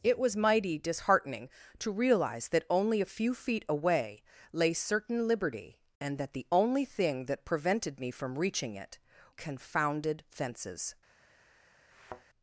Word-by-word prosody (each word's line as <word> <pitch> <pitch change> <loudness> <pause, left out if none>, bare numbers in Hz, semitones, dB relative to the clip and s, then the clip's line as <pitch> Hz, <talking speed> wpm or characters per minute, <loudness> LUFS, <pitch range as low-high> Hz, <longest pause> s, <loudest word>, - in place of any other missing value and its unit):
It - - +4
was 250 -5 +2
mighty 215 -6 +4
disheartening 155 - +1 0.3
to 220 - -2
realize 205 - +2
that 165 -1 +2
only 205 +4 +3
a - - +1
few 225 +6 -1
feet 235 -3 -3
away 150 -9 +1 0.3
lay 165 0 +3
certain 215 +6 0
liberty 200 -10 -2 0.2
and 140 0 -4
that 140 -1 -6
the 130 - -8
only 235 +10 +4
thing 155 - -1
that 140 +2 -4
prevented 170 - 0
me 125 -1 -5
from 130 +1 -7
reaching 150 - -1
it 95 - -13 0.3
confounded 150 +1 -2
fences. 125 -6 -6
165 Hz, 135 wpm, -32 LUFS, 140-215 Hz, 0.3 s, It